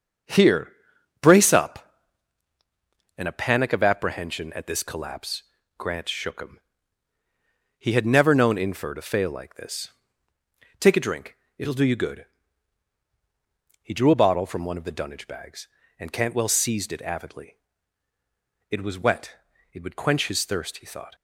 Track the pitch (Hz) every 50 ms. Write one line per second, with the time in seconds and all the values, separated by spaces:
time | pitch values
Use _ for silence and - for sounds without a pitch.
0 | _ _ _ _ _ - - 202 202 147 92 78 - - _ _ _ _ _ _
1 | _ _ _ _ - 151 180 202 196 - - 101 71 - - - - _ _ _
2 | _ _ _ _ _ _ _ _ _ _ _ _ _ _ _ _ _ _ _ _
3 | _ _ _ - 87 85 - - - - 120 123 131 120 - 98 104 101 101 -
4 | - 90 - - 87 85 - - 82 80 - - - - 85 - - - - 80
5 | 73 67 65 - - - - - _ _ _ _ _ _ _ _ - 90 87 85
6 | 80 - - - - - - - 69 64 71 _ _ _ _ _ _ _ _ _
7 | _ _ _ _ _ _ _ _ _ _ _ _ _ _ _ _ _ 123 110 123
8 | 110 113 127 139 143 156 151 131 123 117 107 92 92 98 90 - - 73 71 -
9 | - - - 104 95 85 69 64 65 - _ - - - - - - - _ _
10 | _ _ _ _ _ _ _ _ _ _ _ _ _ _ _ _ - 196 180 180
11 | 127 110 85 73 - - _ _ _ _ _ - 120 147 139 127 139 131 123 104
12 | 92 73 71 - - _ _ _ _ _ _ _ _ _ _ _ _ _ _ _
13 | _ _ _ _ _ _ _ _ _ _ _ _ _ _ _ _ _ - 107 104
14 | 120 147 160 123 107 95 90 87 95 - - 95 87 87 87 87 82 87 78 -
15 | 76 71 71 69 - - 67 69 - - - - - _ _ _ _ _ _ _
16 | - 80 - - 117 113 - 120 113 110 - - - 120 113 104 92 - 85 -
17 | - 90 85 82 - 80 - - - - _ _ _ _ _ _ _ _ _ _
18 | _ _ _ _ _ _ _ _ _ _ _ _ _ _ - 101 98 101 90 92
19 | 90 120 98 - - - - _ _ _ _ _ _ _ _ 95 87 92 - -
20 | - 147 147 143 - - 98 - - - 101 90 80 - - - - - - -
21 | - - - _